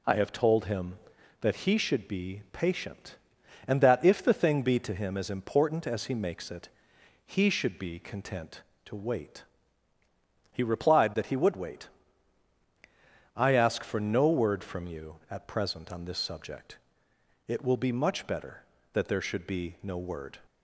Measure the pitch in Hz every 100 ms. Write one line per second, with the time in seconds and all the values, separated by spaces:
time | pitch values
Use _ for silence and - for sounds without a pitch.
0 | - 104 101 - 117 110 95 98 90 92
1 | - _ - _ 113 - - 214 - 123
2 | - 95 90 98 - - 175 180 - -
3 | - - _ _ _ - - 135 127 123
4 | 175 202 - 208 165 147 127 123 - 95
5 | 101 98 95 95 - 143 151 160 160 117
6 | - 120 92 82 - 87 - _ _ _
7 | - _ _ - 202 - 117 87 90 85
8 | - 101 - 92 80 - _ _ - 104
9 | 107 107 71 - - _ _ _ _ _
10 | _ _ _ _ _ - 117 113 - 156
11 | 107 104 - 131 185 98 85 71 - _
12 | _ _ _ _ _ _ _ _ - _
13 | _ _ _ 104 131 131 117 - - 110
14 | 104 117 151 160 110 98 - 90 87 80
15 | 78 82 _ - - 113 98 82 82 87
16 | 87 90 - 80 - 73 - - _ _
17 | _ _ _ _ - 120 127 123 131 120
18 | 156 190 - 82 69 - _ _ _ 107
19 | 95 98 - 101 87 92 85 82 98 90
20 | 90 78 69 - _ _